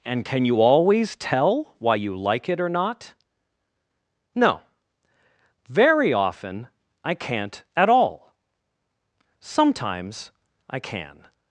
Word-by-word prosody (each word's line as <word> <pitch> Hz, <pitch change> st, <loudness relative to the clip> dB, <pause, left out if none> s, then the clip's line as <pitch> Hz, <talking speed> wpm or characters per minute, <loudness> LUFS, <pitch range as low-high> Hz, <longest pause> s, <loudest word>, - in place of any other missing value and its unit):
"And 120 Hz, -1 st, -5 dB
can 130 Hz, -1 st, -1 dB
you 120 Hz, -2 st, +2 dB
always 185 Hz, -, +4 dB
tell 265 Hz, +11 st, -1 dB
why 115 Hz, -1 st, +2 dB
you 105 Hz, -2 st, -5 dB
like 100 Hz, -, -3 dB
it 175 Hz, 0 st, -2 dB
or 175 Hz, 0 st, -2 dB
not?" 185 Hz, +7 st, -4 dB, 1.2 s
"No. -, -, +2 dB, 1.0 s
Very 315 Hz, -2 st, +4 dB
often 100 Hz, +3 st, -3 dB, 0.4 s
I 170 Hz, +2 st, -3 dB
can't 110 Hz, -, -7 dB
at 185 Hz, +5 st, +4 dB
all. 250 Hz, +2 st, +2 dB, 1.1 s
Sometimes 105 Hz, -, -2 dB, 0.4 s
I -, -, -7 dB
can. -, -, -12 dB
125 Hz, 110 wpm, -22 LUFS, -, 1.2 s, always